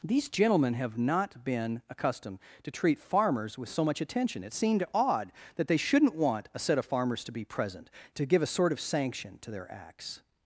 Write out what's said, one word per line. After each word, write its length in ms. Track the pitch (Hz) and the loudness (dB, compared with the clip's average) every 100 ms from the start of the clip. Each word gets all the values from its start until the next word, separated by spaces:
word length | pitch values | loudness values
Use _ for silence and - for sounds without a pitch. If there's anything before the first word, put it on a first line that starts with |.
These 260 | 160 262 - | 2 0 0
gentlemen 440 | - 220 190 131 | 2 4 6 4
have 240 | 120 127 113 | 2 -4 0
not 460 | 123 170 196 - | 0 0 -2 -6
been 380 | 127 120 113 117 - | -4 -2 -2 -4 -8
accustomed 500 | - 139 - 104 95 - - | -2 -2 -2 -10 -12 -16 -16
to 80 | - | -14
treat 260 | - 175 143 | 0 2 2
farmers 600 | - 190 214 123 107 - | 0 2 2 0 -2 -8
with 120 | 120 | -6
so 160 | - | 0
much 160 | 156 147 | 0 0
attention. 420 | 160 247 254 - | -4 -2 -2 -4
It 100 | 95 | -8
seemed 300 | - 220 214 175 | -2 2 2 0
odd, 380 | 202 262 120 95 - - | 0 2 0 -4 -14 -14
that 120 | - 160 | -4 2
they 100 | 160 | 2
shouldn't 380 | - 277 277 | 4 6 6
want 340 | 160 147 107 - | 4 0 0 -6
a 60 | - | -6
set 180 | - 139 | 0 0
of 80 | |
farmers 380 | - 127 127 113 | 2 -2 0 -2
to 60 | - | -6
be 140 | 117 | -10
present, 440 | 107 - 104 90 - - - | -6 -4 -4 -6 -18 -20 -16
to 100 | - | -4
give 160 | 139 175 | 2 2
a 60 | 151 | 2
sort 240 | - 175 | 2 2
of 80 | 143 | 0
sanction 580 | - 156 131 - 104 - | -2 -2 -2 -4 -12 -14
to 100 | - | -10
their 200 | 101 92 | -10 -10
acts. 500 | 104 82 - - - _ _ | -12 -14 -14 -14 -14 _ _